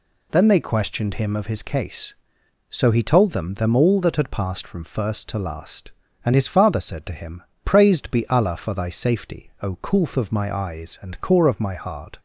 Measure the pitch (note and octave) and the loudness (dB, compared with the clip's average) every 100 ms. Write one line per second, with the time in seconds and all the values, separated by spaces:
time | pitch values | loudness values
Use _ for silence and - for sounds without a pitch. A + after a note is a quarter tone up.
0 | _ _ _ D#3+ G#3+ F#3+ - A2+ G2+ - | _ _ _ 4 6 4 2 0 0 -2
1 | G#2 - G#2 G#2 G#2 A2 - C#3 G2+ - | -4 -2 -2 -2 -2 -4 -2 -4 -4 -8
2 | - _ _ _ _ _ _ - B2 A2+ | -10 _ _ _ _ _ _ 0 2 2
3 | A2 E3+ G#3 G2+ E2 G2+ A2 A#2 E3+ G3 | 4 4 4 0 -6 -2 2 4 4 4
4 | E3+ D3+ C#3 - F#2 F#2 - D3 - - | 0 0 -2 -2 -4 -4 -8 -12 -8 -4
5 | G#2 G#2+ - A2 F2+ D2+ - - - - | -4 -4 -4 -6 -6 -8 -12 -16 -16 -20
6 | _ _ B2+ C3+ - F#3 G#3+ D#3+ - E2 | _ _ 2 2 4 4 4 2 -4 -8
7 | - D#2+ E2 E2+ _ _ - G3+ G#3 F3+ | -10 -10 -10 -14 _ _ 2 6 6 4
8 | - A#2 - B2+ G2+ E2+ - F#2+ F2+ - | 0 -2 0 0 0 -4 -6 -4 -2 -2
9 | B2 A#2 - - - _ G2+ F2+ - G3 | 0 -2 -4 -16 -18 _ -8 -6 0 2
10 | E3 - A2 G#2+ G2+ G2 F#2+ D#2+ E2 - | 2 -2 -2 -2 -2 -4 -4 -8 -10 -10
11 | F#2+ F2 - F#3 D#3 A2+ G#2 F#2 F#2 D2+ | -10 -10 0 4 4 2 -6 -6 -10 -12
12 | D#2+ - | -14 -18